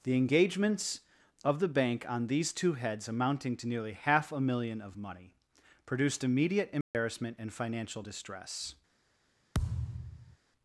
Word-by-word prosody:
The 130 0 +2
engagements 185 +9 +4 0.4
of 145 +1 +3
the 195 - +4
bank 125 -7 +1
on 120 -1 -1
these 150 +7 +1
two 180 -2 +2
heads 110 -6 -4
amounting 125 +2 0
to 120 - -7
nearly 115 -2 -3
half 150 +9 +4
a 145 -3 -2
million 120 -4 0
of 100 -1 -14
money, 90 -3 -12 0.5
produced 135 +1 +1
immediate 160 +11 +3
embarrassment 115 -5 -2
and 110 -1 -8
financial 115 -1 -5
distress. 105 -2 -8
125 Hz, 130 wpm, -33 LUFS, 115-145 Hz, 0.5 s, engagements